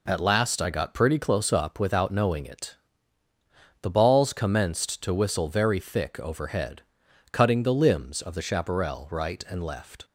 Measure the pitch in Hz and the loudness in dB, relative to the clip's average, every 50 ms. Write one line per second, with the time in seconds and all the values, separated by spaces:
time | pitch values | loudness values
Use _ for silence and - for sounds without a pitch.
0 | _ - 95 - 90 98 104 110 123 - - - 95 90 80 78 73 - _ - | _ -2 -2 0 2 2 4 2 2 0 -2 -2 -2 -2 -2 -4 -4 -6 _ 2
1 | 117 131 151 147 - - 107 104 107 - 117 85 76 - _ - 104 92 104 92 | 4 4 4 2 2 2 2 2 2 2 0 0 0 -2 _ -4 -2 0 2 0
2 | 92 - 98 101 104 95 82 76 69 64 - _ - - - _ _ _ _ _ | 0 0 0 0 0 0 0 -2 -6 -10 -12 _ -14 -14 -14 _ _ _ _ _
3 | _ _ _ _ _ _ _ _ _ _ _ - - _ _ _ - 101 87 107 | _ _ _ _ _ _ _ _ _ _ _ -20 -20 _ _ _ -8 0 4 6
4 | 110 123 131 139 143 - - - 117 98 101 107 101 87 82 - - - - - | 6 8 8 6 4 2 -2 -2 0 0 2 2 0 0 -2 -4 -6 -6 -8 -6
5 | - - 90 92 104 98 - 92 82 76 80 104 107 110 104 92 - - - 107 | -4 -2 0 0 0 0 0 -2 -4 0 0 2 2 2 0 -2 -4 -4 -4 -4
6 | 76 - - - 67 80 78 - 76 - - 95 71 - - - _ _ _ _ | -4 -4 -8 -10 -8 -8 -8 -8 -8 -4 -4 -4 -4 -4 -8 -18 _ _ _ _
7 | _ _ _ _ _ _ - - 120 117 117 120 117 123 127 139 156 147 95 76 | _ _ _ _ _ _ 2 4 4 4 4 2 2 0 2 4 4 4 4 2
8 | 64 65 69 - - 92 87 87 - - - 87 82 - 90 92 90 76 67 64 | -2 -8 -10 -10 -8 -6 -8 -6 -4 -2 -4 -4 -2 -2 -2 -2 -2 -2 -4 -8
9 | 67 76 85 80 80 82 82 - - - 95 90 85 78 69 - - - - - | -10 -8 -6 -4 -4 -4 -6 -8 -10 -10 -8 -6 -6 -6 -8 -10 -12 -18 -20 -20
10 | - _ | -20 _